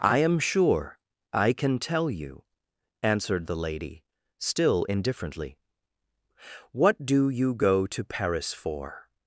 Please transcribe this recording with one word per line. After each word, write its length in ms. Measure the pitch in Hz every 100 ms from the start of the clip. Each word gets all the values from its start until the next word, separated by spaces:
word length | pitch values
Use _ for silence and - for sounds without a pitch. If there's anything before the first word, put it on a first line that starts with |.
"I 160 | 98 123
am 220 | 160 170
sure 580 | - 190 175 82 73 - _ _ _
I 220 | 98 107
can 240 | 127 139 127
tell 320 | - 165 165
you," 340 | 90 69 67 _ _ _ _ _ _
answered 420 | 110 107 - 92
the 100 | 82
lady, 480 | 82 82 78 73 80 _ _ _ _
still 480 | - - 165 92 -
indifferently. 720 | 101 98 127 82 78 71 - _ _ _ _ _ _ _ _ - - -
"What 340 | 120 180 220
do 240 | 131 139 135
you 260 | 123 131
go 320 | 117 101 95 95
to 160 | -
Paris 500 | 101 - 92 82 -
for?" 540 | - 85 76 69 - _ _